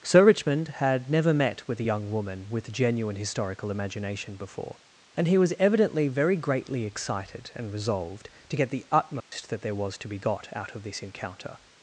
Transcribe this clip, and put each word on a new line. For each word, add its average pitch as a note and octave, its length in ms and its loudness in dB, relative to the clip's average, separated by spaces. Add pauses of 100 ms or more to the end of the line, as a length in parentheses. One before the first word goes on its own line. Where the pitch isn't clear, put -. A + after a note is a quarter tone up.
Sir F#3 220 8
Richmond D#3+ 420 4
had C3 440 0
never D#3+ 200 4
met C#3 360 0
with A#2 120 -4
a A#2+ 40 -4
young G#2+ 280 0
woman G2+ 400 -4
with A2+ 220 -4
genuine A2+ 460 0
historical G2+ 520 -4
imagination G2+ 680 -6
before, - 420 -10 (360)
and E3+ 120 2
he F#3 100 6
was F3+ 220 6
evidently G3 480 4
very C#3+ 300 2
greatly C3 480 -2
excited - 680 -6
and G#2+ 200 -8
resolved G2+ 560 -4 (180)
to - 80 -4
get C3 140 2
the B2 240 -4
utmost - 560 -2
that A2 120 -4
there G#2+ 140 -4
was G2+ 220 -4
to - 100 -12
be G#2 100 -6
got G2 380 -2
out G2+ 180 -8
of G#2 100 -12
this G#2 200 -10
encounter. - 540 -12 (260)